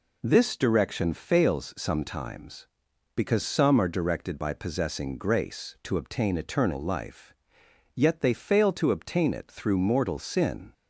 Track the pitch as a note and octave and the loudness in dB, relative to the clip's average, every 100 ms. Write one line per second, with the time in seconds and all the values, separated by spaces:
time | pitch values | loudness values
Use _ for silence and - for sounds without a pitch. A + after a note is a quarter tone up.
0 | _ _ A2+ F3+ A#3+ - B2+ A2 G2 - | _ _ 4 4 4 0 4 4 2 0
1 | E2+ E2 - E3+ C#3+ D2 - - - D#2 | -2 -2 2 4 4 0 -6 -8 -2 -2
2 | D2 D#2+ A#1+ G1+ - - - _ _ _ | -2 -8 -8 -12 -16 -20 -20 _ _ _
3 | _ - - G#2+ - - C#3+ C3 F#2 F2 | _ -6 0 0 0 2 4 4 4 0
4 | E2+ E2+ F2+ D2 D2+ D2 F2+ E2 D#2+ - | -2 -2 -4 -4 -4 -4 -6 -4 -4 -4
5 | C#2 B1+ F#2 A2 - - - - - F2+ | -6 -4 -2 0 -2 -10 -16 -16 -4 -4
6 | D2 - G#2+ F2 D#2 - A2 C#2 D#2+ E2+ | -4 -2 0 -2 -2 0 0 0 -4 -6
7 | G#1+ - - _ _ _ _ _ _ - | -8 -16 -20 _ _ _ _ _ _ 0
8 | D3 D#3+ C3 A#2 - G3+ G#3 F3 D3 F#2 | 0 2 0 0 0 4 4 2 0 0
9 | - F3 D#3 A#1+ - - G#2+ F#2+ F#2+ B2+ | -2 0 0 -2 -10 -6 0 2 2 2
10 | G#2+ D2 - F#3+ C#3 A1 A1 _ | 0 -4 -4 -2 -2 -4 -14 _